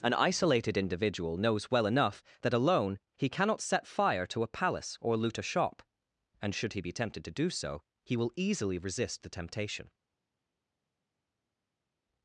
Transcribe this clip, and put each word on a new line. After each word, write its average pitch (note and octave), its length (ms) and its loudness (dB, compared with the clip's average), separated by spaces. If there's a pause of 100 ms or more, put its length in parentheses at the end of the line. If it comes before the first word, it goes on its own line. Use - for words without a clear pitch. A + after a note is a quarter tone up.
An A#2+ 120 2
isolated D3 600 4
individual F2+ 600 0
knows G#2+ 320 2
well A#2+ 160 4
enough A2 380 2 (180)
that B2 140 2
alone A#2+ 420 2 (180)
he C3+ 140 0
cannot G3+ 320 0
set - 240 -2
fire B2+ 420 0
to - 140 -4
a A2+ 60 0
palace - 520 -4
or A#2 160 2
loot A2+ 220 0
a G#2 60 -4
shop, - 400 -2 (580)
and G2+ 140 -4
should - 180 -4
he G2+ 80 -4
be F2 100 -6
tempted F2 320 -6
to - 80 -8
do D#3 200 -2
so, D2 300 -6 (220)
he B2 140 -2
will A#2 180 0
easily A#2 440 -2
resist F#2+ 460 -6
the F#2 60 -14
temptation. - 600 -8 (2250)